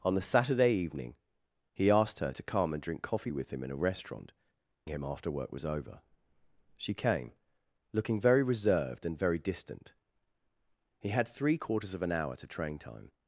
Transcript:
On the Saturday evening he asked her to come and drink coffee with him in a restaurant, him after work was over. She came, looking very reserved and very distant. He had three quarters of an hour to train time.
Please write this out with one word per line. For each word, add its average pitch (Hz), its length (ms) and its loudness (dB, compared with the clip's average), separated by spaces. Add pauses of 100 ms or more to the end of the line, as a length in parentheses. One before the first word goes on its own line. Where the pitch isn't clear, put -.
On 95 120 2
the 95 60 2
Saturday 123 520 4
evening 73 400 -4 (600)
he 98 180 6
asked 107 280 4
her 69 140 -2
to - 100 -8
come 90 300 0
and 76 100 -4
drink 82 200 -6
coffee - 300 -4
with 69 200 -4
him 65 100 -6
in 65 80 -6
a 69 60 -6
restaurant, 71 560 -4 (540)
him 73 160 -6
after 71 280 -4
work 69 200 -4
was 71 140 -8
over. 76 360 -4 (760)
She - 160 -6
came, 76 400 0 (580)
looking 107 300 0
very 127 220 8
reserved 101 600 2
and 82 140 -4
very 85 200 2
distant. - 540 -6 (1080)
He 101 80 -4
had 120 180 0
three 151 300 0
quarters 107 360 -4
of 90 100 -4
an 87 100 0
hour 76 240 -2
to 65 100 -14
train 76 320 -4
time. 55 320 -16 (160)